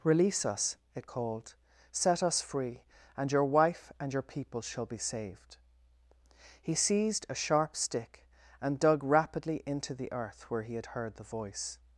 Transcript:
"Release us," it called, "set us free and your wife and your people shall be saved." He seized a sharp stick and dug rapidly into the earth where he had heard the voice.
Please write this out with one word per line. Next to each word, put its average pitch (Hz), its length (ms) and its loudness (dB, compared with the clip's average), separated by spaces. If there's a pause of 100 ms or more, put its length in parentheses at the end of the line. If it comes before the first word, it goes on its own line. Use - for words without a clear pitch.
"Release 170 420 4
us," - 320 -2 (180)
it 127 120 -10
called, 113 520 -8 (340)
"set 175 320 2
us 170 180 2
free 127 440 -6 (320)
and 139 160 -2
your 143 100 6
wife 156 560 4
and 139 140 -6
your 135 100 -2
people - 380 -8
shall 117 240 -6
be 110 140 -8
saved." - 580 -8 (1040)
He 160 120 -2
seized 208 540 0
a 135 60 -4
sharp 151 400 2
stick - 540 -6 (320)
and 139 180 0
dug 156 240 6
rapidly 156 640 2
into 143 280 -6
the 127 180 -8
earth 113 380 -8
where 113 120 0
he 117 120 -8
had 113 200 -8
heard 113 220 -6
the 107 120 -16
voice. 107 500 -8 (180)